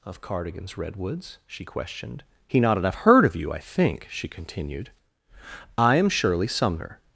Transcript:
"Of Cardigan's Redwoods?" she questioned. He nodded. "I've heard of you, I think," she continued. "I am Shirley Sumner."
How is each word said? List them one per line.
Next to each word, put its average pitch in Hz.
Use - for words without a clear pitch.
"Of 95
Cardigan's 90
Redwoods?" 95
she -
questioned. -
He 135
nodded. 110
"I've 95
heard 233
of 95
you, 78
I 76
think," -
she -
continued. 80
"I 117
am 190
Shirley 95
Sumner." 87